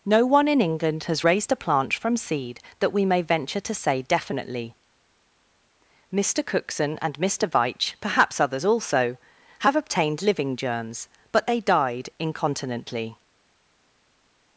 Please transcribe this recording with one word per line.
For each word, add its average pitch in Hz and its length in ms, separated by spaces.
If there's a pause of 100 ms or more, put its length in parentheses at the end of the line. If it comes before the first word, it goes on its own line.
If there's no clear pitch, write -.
No 214 200
one 285 220
in 294 140
England 160 420
has 165 220
raised 180 280
a 262 60
plant 135 360
from 233 220
seed 135 460 (180)
that - 140
we 196 120
may 180 160
venture 160 380
to 208 160
say 135 260
definitely. 127 760 (1300)
Mister 196 320
Cookson - 600
and 147 180
Mister 190 300
Veitch, 123 500
perhaps - 400
others 135 260
also, 135 520 (440)
have 277 140
obtained 156 480
living 143 320
germs, 117 540 (240)
but - 140
they 240 120
died 135 580
incontinently. 127 1000 (1400)